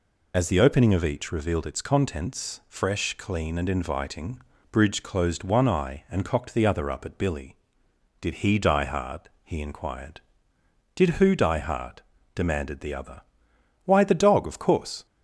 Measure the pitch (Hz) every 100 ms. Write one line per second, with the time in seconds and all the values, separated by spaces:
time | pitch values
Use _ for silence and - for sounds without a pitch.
0 | _ _ _ 92 85 92 131 143 117 92
1 | 82 73 - 85 78 82 76 - - 143
2 | 135 76 90 - - - _ - 95 101
3 | - - - 87 80 87 90 92 82 69
4 | 71 - 78 127 _ _ _ 113 104 -
5 | - 98 87 85 95 117 131 82 67 71
6 | _ 92 - 147 - 117 107 90 71 65
7 | 73 - 95 76 65 _ _ _ _ _
8 | _ _ 87 - 101 104 98 73 67 69
9 | 64 73 - _ _ 80 73 71 76 64
10 | 69 80 _ _ _ _ _ _ _ -
11 | 180 - 196 190 87 80 73 65 62 -
12 | _ _ _ - 87 73 69 69 76 67
13 | 67 - _ _ _ _ _ _ - 190
14 | 202 175 202 202 - - - 156 - -
15 | _ _